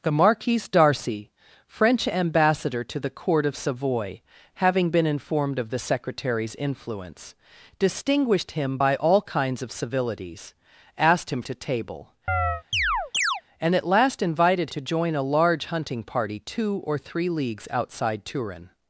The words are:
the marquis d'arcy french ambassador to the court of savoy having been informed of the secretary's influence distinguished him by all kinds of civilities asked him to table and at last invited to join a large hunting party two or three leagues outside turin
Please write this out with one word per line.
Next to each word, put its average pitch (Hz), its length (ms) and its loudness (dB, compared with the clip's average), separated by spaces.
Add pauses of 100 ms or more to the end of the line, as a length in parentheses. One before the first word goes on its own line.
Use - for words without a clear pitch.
the 160 80 0
marquis 220 500 4 (100)
d'arcy 135 580 4 (380)
french 226 400 2
ambassador 156 760 2
to - 160 -6
the 131 120 -2
court 156 340 2
of 139 100 0
savoy 123 680 -2 (340)
having 185 340 4
been 160 160 4
informed 143 540 0
of 113 100 -4
the 123 80 -4
secretary's 117 800 -2
influence 110 800 -8 (420)
distinguished 240 760 2
him 135 280 -2
by 135 180 4
all 180 280 4
kinds 131 380 -2
of 120 120 -8
civilities 113 840 -6 (420)
asked 165 360 4
him 123 100 -4
to 131 100 -8
table 101 600 -6 (1500)
and 165 120 0
at 175 140 0
last 220 340 2
invited 175 500 2
to - 120 -8
join 165 360 -2
a 135 120 -2
large 160 360 2
hunting 143 400 -6
party 107 340 -2
two 208 460 -4
or 151 120 -2
three 170 320 -4
leagues 131 400 -4
outside 113 560 -4
turin 95 460 -8 (180)